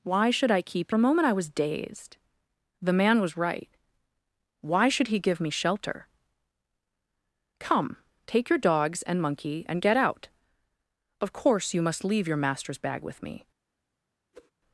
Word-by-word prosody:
Why 200 +6 +2
should 260 +1 +2
I 190 -5 +3
keep 180 +5 -4
a 230 +3 +5
moment 310 +3 +4
I 245 - +4
was 190 -5 -2
dazed. 155 +10 -5 0.6
The 180 0 +1
man 210 +5 +5
was 175 -3 -3
right. 170 +1 -3 0.9
Why 180 +10 +3
should 270 -2 +2
he 215 -1 +1
give 180 -2 -1
me 160 - -2
shelter? 170 +6 -3 1.5
"Come, - - 0 0.3
take 235 +1 0
your 340 0 +4
dogs 160 -1 +1
and 175 0 -2
monkey 150 +1 -4
and 170 +2 -4
get 210 +4 +4
out! 265 - 0 0.9
Of - - -4
course, 225 - +1
you 175 -2 0
must 165 +2 -2
leave 200 -3 0
your 150 -2 -1
master's 135 0 -3
bag - - -6
with - - -12
me. - - -13
185 Hz, 155 wpm, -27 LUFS, 165-220 Hz, 1.5 s, a